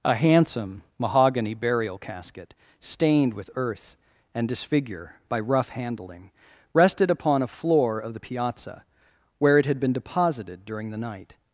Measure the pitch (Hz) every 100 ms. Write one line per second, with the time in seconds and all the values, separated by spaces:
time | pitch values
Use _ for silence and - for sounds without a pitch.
0 | 139 117 156 165 160 120 98 98 _ _
1 | 117 135 131 127 107 110 117 120 110 98
2 | - 92 87 - 87 - _ _ - -
3 | 160 151 131 104 98 - 123 98 - _
4 | _ _ _ 117 117 120 - 147 127 87
5 | 85 - _ 117 110 131 127 - 120 113
6 | 92 87 95 _ _ _ _ 160 185 -
7 | 185 175 151 139 127 - 165 160 120 110
8 | 113 110 - 123 123 - - 87 _ _
9 | _ _ _ _ 143 147 139 135 131 127
10 | - 180 175 127 92 90 104 107 107 107
11 | 117 98 90 _ _